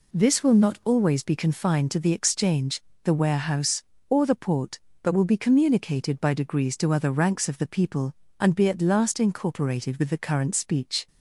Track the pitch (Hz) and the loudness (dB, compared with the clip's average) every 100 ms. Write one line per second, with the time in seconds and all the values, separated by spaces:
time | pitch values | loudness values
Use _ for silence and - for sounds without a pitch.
0 | _ 170 226 - 277 214 208 - - 247 | _ 2 2 4 4 6 4 0 0 2
1 | 185 139 - 156 160 151 190 156 139 170 | 2 0 -2 -2 0 0 0 0 0 0
2 | 170 165 - - 196 151 135 - - - | 0 0 -2 0 0 0 -2 -6 -12 -6
3 | - 156 156 147 151 143 139 - _ - | -2 0 2 0 -2 -2 -2 -6 _ -20
4 | _ 277 277 254 - 147 131 - - - | _ 0 2 -2 0 -2 -4 -12 -20 -6
5 | 175 180 180 214 240 262 311 233 - 139 | 0 0 2 0 4 4 4 0 0 -4
6 | - 139 147 143 139 151 131 - 160 151 | -2 -2 0 0 -2 -2 -2 -2 0 0
7 | 151 135 180 190 - 143 147 - 180 143 | 0 0 0 0 -6 -4 -4 -2 -2 -2
8 | 135 - - _ 190 180 196 180 170 202 | -4 -8 -20 _ 0 2 0 2 0 2
9 | 226 - 214 - 180 - 139 123 135 135 | 0 0 -2 -2 -6 -4 -4 -2 -6 -4
10 | 147 165 - 147 135 - - 147 127 - | -4 -4 -4 -2 -2 -4 -4 -4 -4 -8
11 | - _ | -10 _